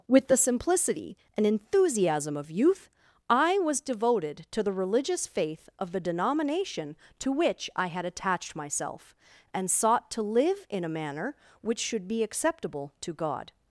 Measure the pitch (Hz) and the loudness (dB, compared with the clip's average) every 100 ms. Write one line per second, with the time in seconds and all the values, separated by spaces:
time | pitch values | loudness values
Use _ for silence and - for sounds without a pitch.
0 | - 262 - 254 - 247 - 370 - 165 | 6 4 6 4 4 2 2 2 2 -2
1 | 85 - _ - 208 214 _ 392 370 226 | -8 -16 _ 0 2 2 _ 4 4 4
2 | 175 151 147 147 147 160 311 392 - _ | 2 2 -2 -6 -6 2 2 2 -8 _
3 | _ _ - 240 320 403 320 277 - 220 | _ _ 0 2 4 2 0 -2 -4 -2
4 | 240 226 151 147 - 220 202 190 185 226 | 2 2 -2 -10 -6 -2 -2 0 0 0
5 | 277 359 - - 156 160 - - 185 185 | 0 -4 -4 -2 -4 -4 -16 -10 -6 -4
6 | 175 170 208 294 294 330 381 - 147 156 | -4 -2 0 0 -2 -2 -4 -6 -10 -14
7 | - _ 262 277 330 185 - - 180 175 | -20 _ -4 2 0 0 -8 -6 -4 -4
8 | 175 - 196 180 - 160 147 - 147 - | -8 -4 -2 -2 -4 -10 -6 -6 -6 -10
9 | - _ _ - _ 185 185 - 220 233 | -18 _ _ -20 _ -6 0 2 4 2
10 | _ - 208 226 311 392 - 196 165 160 | _ -6 2 4 4 0 -4 -6 -4 -4
11 | 151 143 220 - _ _ 214 208 - 226 | -6 -6 -8 -10 _ _ -4 -4 -2 -4
12 | 185 226 214 - 311 330 180 147 139 _ | -4 -2 -2 0 -2 -2 -8 -8 -10 _
13 | - 156 156 123 110 _ _ | -10 -6 -4 -4 -10 _ _